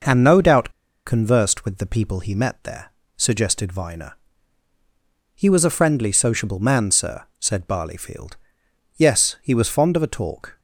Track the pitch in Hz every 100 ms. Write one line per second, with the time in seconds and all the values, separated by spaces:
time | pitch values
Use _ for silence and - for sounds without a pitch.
0 | - 123 131 185 175 135 - _ _ _
1 | - 117 110 123 101 - - 95 98 113
2 | 104 95 101 98 127 - - - - _
3 | _ - - 110 104 - 101 90 87 85
4 | 73 - _ _ _ _ _ _ _ _
5 | _ _ _ _ 196 185 165 - 160 143
6 | 107 - 120 113 101 92 113 135 101 -
7 | - - - _ - 98 87 95 82 85
8 | - - - - _ _ _ _ _ _
9 | 156 113 - - - 117 117 - 160 170
10 | 156 - 87 - - -